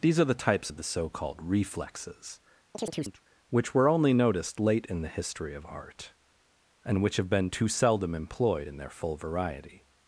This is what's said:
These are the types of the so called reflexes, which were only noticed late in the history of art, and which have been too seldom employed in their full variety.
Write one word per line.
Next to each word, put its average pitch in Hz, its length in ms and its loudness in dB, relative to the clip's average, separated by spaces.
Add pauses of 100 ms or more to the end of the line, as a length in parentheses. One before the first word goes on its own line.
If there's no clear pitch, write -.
These 160 180 6
are 165 60 8
the 131 80 2
types - 380 0
of 76 80 -12
the 82 80 -12
so 82 260 -4
called 78 320 -8
reflexes, - 960 -4 (1080)
which 120 240 0
were 135 160 6
only 156 240 6
noticed 117 460 2
late 110 260 2
in 85 160 -4
the 80 80 -6
history 78 460 -8
of 73 100 -14
art, - 480 -16 (720)
and 98 180 2
which 101 140 2
have 92 140 0
been 95 180 2
too - 180 0
seldom 104 460 2
employed 80 560 -2
in 71 100 -12
their 69 140 -12
full 80 260 -6
variety. 80 720 -6 (200)